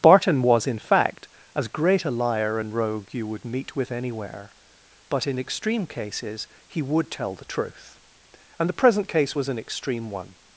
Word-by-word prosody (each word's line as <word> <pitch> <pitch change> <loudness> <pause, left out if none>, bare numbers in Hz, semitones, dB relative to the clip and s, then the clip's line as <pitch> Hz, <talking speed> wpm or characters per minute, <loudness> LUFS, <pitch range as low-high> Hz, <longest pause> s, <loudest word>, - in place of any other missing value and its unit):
Barton 165 -4 +9
was, 120 -2 +5
in 120 -5 -2
fact, - - +3 0.3
as - - 0
great 185 +4 +3
a 145 - 0
liar 110 -2 0
and 110 0 -5
rogue 110 -3 -2
you 115 -3 -4
would 110 +2 -7
meet 130 +3 -6
with 130 -1 -2
anywhere, 110 -5 -6 0.6
but - - 0
in 135 -2 -1
extreme 215 - -1
cases 105 -4 -6 0.2
he 160 - -4
would 155 +3 0
tell - - -4
the - - -16
truth, - - -6 0.6
and 165 0 +2
the 180 - -2
present 210 -6 +5
case 150 -4 +2
was 140 -2 -1
an 130 -4 -2
extreme 115 0 -4
one. 95 -1 -9
125 Hz, 180 wpm, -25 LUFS, 110-155 Hz, 0.6 s, Barton